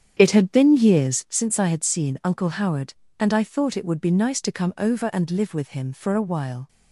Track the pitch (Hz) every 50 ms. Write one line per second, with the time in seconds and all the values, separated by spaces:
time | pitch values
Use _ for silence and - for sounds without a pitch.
0 | _ _ _ - 196 190 - 214 190 185 - 254 277 294 302 262 226 220 185 151
1 | 135 131 131 - - _ - - 226 220 - - 196 175 165 156 - - - 180
2 | 151 139 135 - - 180 175 - 190 170 160 196 208 185 156 139 139 - _ _
3 | _ _ _ _ 220 208 220 214 214 - - 285 285 269 - 196 - 175 165 156
4 | - 170 175 185 220 254 269 - - 202 - - 185 185 - - 202 220 240 220
5 | 233 220 - 190 175 156 175 190 214 - - 156 139 - - 135 131 131 131 -
6 | - 196 196 214 220 180 180 156 139 131 123 123 135 _ _ _ _ _